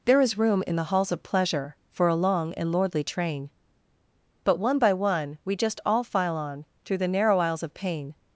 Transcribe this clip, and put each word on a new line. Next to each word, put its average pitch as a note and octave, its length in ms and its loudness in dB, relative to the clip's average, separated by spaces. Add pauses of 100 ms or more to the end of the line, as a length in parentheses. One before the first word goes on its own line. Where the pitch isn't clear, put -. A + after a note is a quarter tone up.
There C4+ 160 6
is A3+ 160 2
room G#3 280 2
in E3+ 100 -2
the E3 100 -2
halls F#3+ 260 0
of E3+ 120 -4
pleasure D#3 540 -2 (120)
For - 180 2
a E3 80 4
long E3+ 400 0
and E3 160 -2
lordly F3 320 0
train; D3+ 480 -6 (920)
But F3+ 140 4
one B3 220 0
by A3 140 4
one F3 520 -2
We G3 100 -2
just A3 300 -2
all A3+ 180 2
file F3+ 320 -2
on D3 300 -6 (200)
Through F#3+ 120 -2
the F3+ 100 -2
narrow G3 320 2
aisles E3 240 0
of D#3 100 -8
pain. D3+ 420 -6 (200)